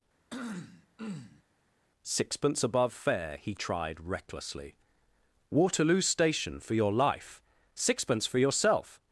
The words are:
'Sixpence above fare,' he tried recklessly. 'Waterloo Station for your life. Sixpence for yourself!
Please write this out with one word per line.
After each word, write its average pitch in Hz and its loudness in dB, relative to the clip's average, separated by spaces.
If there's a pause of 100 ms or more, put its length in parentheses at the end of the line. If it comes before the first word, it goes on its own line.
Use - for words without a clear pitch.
(2000)
'Sixpence - -2
above 123 2
fare,' 82 -2
he 104 -6
tried 80 -4
recklessly. 80 -8 (760)
'Waterloo 175 4
Station 156 0
for - -4
your 107 4
life. 120 0 (340)
Sixpence 135 0
for - 0
yourself! 139 2 (100)